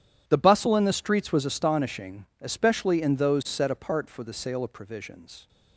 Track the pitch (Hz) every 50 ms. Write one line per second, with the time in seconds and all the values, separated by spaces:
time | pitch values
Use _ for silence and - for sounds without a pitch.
0 | _ _ _ _ _ _ 156 139 - 185 208 - - 233 214 214 202 196 185 -
1 | - - 208 208 - - - 147 135 143 - - - 160 156 151 139 120 - -
2 | 101 92 95 101 98 _ _ _ - 127 - - - 226 220 - - 190 175 165
3 | 156 143 143 131 143 143 143 143 127 - - - 143 131 131 _ - - 165 156
4 | 139 - - - 120 110 107 - - 131 127 127 127 113 - - 104 95 113 104
5 | 95 - - - - - - - - _ _ _ _ _ _